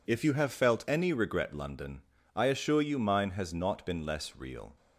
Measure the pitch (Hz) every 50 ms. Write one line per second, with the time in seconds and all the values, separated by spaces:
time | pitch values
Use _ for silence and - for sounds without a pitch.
0 | _ - 117 - - 156 131 147 147 127 - - 131 123 117 110 - - 143 160
1 | 180 180 160 117 104 90 - 87 76 - 76 73 71 71 69 67 71 69 69 67
2 | - _ _ _ _ _ _ 92 117 135 139 - - - 151 151 151 147 147 135
3 | 110 101 98 101 101 101 92 104 95 82 85 85 87 95 - - - - 90 82
4 | 78 76 78 73 - - - - 65 65 64 57 52 53 62 _ _ _ _